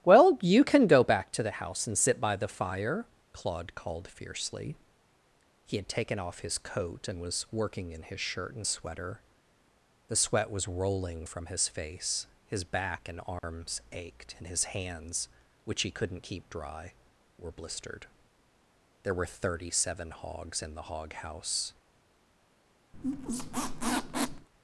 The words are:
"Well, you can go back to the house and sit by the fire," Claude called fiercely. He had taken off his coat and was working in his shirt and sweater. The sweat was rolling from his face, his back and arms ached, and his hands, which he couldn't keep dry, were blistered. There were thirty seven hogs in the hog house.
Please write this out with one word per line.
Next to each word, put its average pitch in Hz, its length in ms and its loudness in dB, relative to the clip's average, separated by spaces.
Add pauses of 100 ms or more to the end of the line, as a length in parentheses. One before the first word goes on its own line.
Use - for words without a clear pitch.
"Well, 262 380 12
you 196 220 8
can 285 240 8
go 139 160 12
back 101 300 4
to 123 100 -2
the 107 80 0
house - 340 -6
and 107 120 0
sit - 220 4
by 107 160 2
the 101 120 -2
fire," 104 600 -2 (260)
Claude 87 420 -4
called 85 320 -8
fiercely. - 680 -8 (880)
He - 140 -6
had 98 100 -6
taken 113 300 -2
off 90 220 -6
his - 180 -6
coat - 500 -6
and 90 140 -6
was 87 300 -4
working 101 400 -4
in 82 120 -12
his - 160 -12
shirt - 360 -6
and 104 120 -4
sweater. 90 580 -6 (840)
The 113 80 -4
sweat - 360 2
was 95 180 -4
rolling 90 580 -2
from 85 220 -10
his 90 220 -2
face, - 580 -6 (180)
his 98 200 -6
back 92 440 -4
and 85 180 -10
arms 82 540 -8 (100)
ached, - 480 -14
and 87 80 -14
his 87 180 -2
hands, 85 680 -8 (340)
which - 180 -4
he 101 80 -2
couldn't 90 320 -6
keep - 280 -12
dry, 80 440 -12 (440)
were 85 140 -12
blistered. - 540 -12 (960)
There 98 120 0
were 87 120 0
thirty 85 440 -4
seven 87 400 -2
hogs 82 520 -8
in 78 120 -10
the 80 140 -12
hog 80 260 -10
house. - 580 -6 (3000)